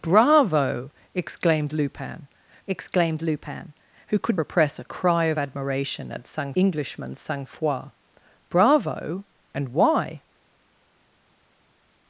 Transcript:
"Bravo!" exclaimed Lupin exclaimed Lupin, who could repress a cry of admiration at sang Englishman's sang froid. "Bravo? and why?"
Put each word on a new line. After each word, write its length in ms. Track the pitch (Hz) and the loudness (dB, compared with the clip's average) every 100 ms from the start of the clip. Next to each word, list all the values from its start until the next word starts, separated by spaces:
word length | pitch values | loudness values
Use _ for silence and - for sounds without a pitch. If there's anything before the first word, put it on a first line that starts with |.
"Bravo!" 880 | 165 196 254 311 226 151 131 131 123 _ _ | 4 4 6 6 6 2 0 -2 -8 _ _
exclaimed 600 | 180 175 - 170 156 147 | -8 -8 0 2 2 0
Lupin 540 | 156 143 - 131 127 143 _ _ - - | -2 -4 -4 -12 -12 -16 _ _ -18 -8
exclaimed 560 | 185 - 185 165 156 | -8 -2 0 0 -2
Lupin, 500 | 165 151 - 135 151 - _ _ - | -2 -4 -6 -12 -14 -20 _ _ -4
who 100 | 214 | -2
could 220 | - 190 | 0 -2
repress 400 | 151 - 147 - | 0 2 2 0
a 60 | |
cry 400 | - - 180 170 | -12 -2 0 2
of 160 | 165 147 | 2 0
admiration 760 | 139 135 139 135 139 - 127 | -4 -4 -2 -2 -4 -6 -8
at 140 | 120 - | -10 -8
sang 280 | - 139 | -6 -2
Englishman's 640 | 135 190 151 131 - 131 131 | 2 2 2 -6 -8 -10 -10
sang 280 | - 139 135 | -6 -6 -6
froid. 440 | - 151 131 131 _ _ _ _ _ _ | -2 -2 -2 -6 _ _ _ _ _ _
"Bravo? 760 | 175 226 294 165 - - 185 - _ _ | 4 6 4 2 -6 -6 -8 -10 _ _
and 140 | 139 135 | -6 -2
why?" 520 | 135 240 285 143 151 _ _ _ _ _ _ _ _ _ _ _ _ _ _ _ _ _ _ | 2 4 2 -2 -10 _ _ _ _ _ _ _ _ _ _ _ _ _ _ _ _ _ _